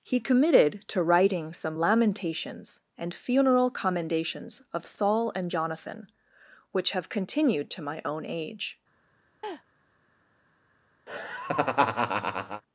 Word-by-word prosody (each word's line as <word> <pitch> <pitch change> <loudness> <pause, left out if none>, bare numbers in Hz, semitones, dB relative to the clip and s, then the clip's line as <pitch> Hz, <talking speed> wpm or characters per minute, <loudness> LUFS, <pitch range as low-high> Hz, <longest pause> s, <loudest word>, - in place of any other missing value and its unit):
He 250 - 0
committed 250 - +5
to 185 -4 0
writing 175 -1 +3
some 160 -1 -5
lamentations 195 -2 0 0.2
and 170 +1 -6
funeral 250 +1 +3
commendations 170 +2 -3
of 170 0 -5
Saul 215 +3 +1
and 180 -2 -3
Jonathan, 165 +5 -5 0.6
which 185 -1 +1
have 185 -2 -4
continued 215 - 0
to - - -7
my 150 +1 -6
own 155 +2 -4
age. 165 +6 -6
185 Hz, 95 wpm, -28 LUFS, 165-225 Hz, 0.6 s, committed